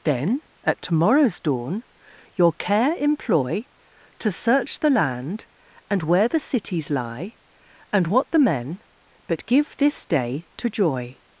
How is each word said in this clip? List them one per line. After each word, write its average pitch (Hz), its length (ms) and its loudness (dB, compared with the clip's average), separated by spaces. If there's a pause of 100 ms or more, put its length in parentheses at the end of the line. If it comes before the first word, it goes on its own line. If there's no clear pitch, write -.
Then, 160 380 0 (220)
at - 180 -2
tomorrow's 190 580 2
dawn, 143 440 -4 (500)
your 170 200 2
care 233 420 0
employ, 214 720 0 (520)
To 214 120 -2
search - 480 0
the 311 100 2
land, 151 580 -2 (420)
and 190 140 0
where 175 240 2
the 302 120 -2
cities - 520 -4
lie, 123 460 -4 (540)
And 185 160 2
what 220 240 0
the 330 80 4
men; 156 440 0 (440)
but - 180 -4
give 285 320 0
this - 280 0
day 131 420 -2 (100)
to 240 120 -4
joy. 131 520 -2 (180)